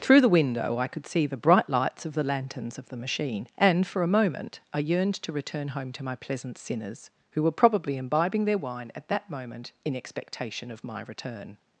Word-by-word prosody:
Through 270 +2 +10
the 250 - +7
window 125 - +3
I 125 - +1
could 150 +1 -10
see 160 -4 +1
the 135 -1 -6
bright 115 - +6
lights - - 0
of 155 - -8
the 150 0 0
lanterns 135 -3 -4
of 130 - -15
the 130 - -9
machine 125 -2 -3
and 190 -2 +5
for 185 0 -2
a 175 - +2
moment 205 +1 +1
I 150 - -1
yearned 175 +6 +2
to - - -5
return 145 -1 -5
home 135 -1 -6
to 135 +2 -10
my 130 -1 -4
pleasant 130 0 -7
sinners, 110 -4 -8 0.2
who 155 - -1
were 165 - +4
probably 180 - +4
imbibing 165 +11 +1
their 210 0 +3
wine 125 -7 -7
at 150 - -13
that 205 0 -2
moment 125 -4 -10
in 150 -4 -1
expectation 120 -1 -8
of 115 0 -13
my 110 -2 -8
return. 110 -2 -11
140 Hz, 215 wpm, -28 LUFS, 125-170 Hz, 0.2 s, Through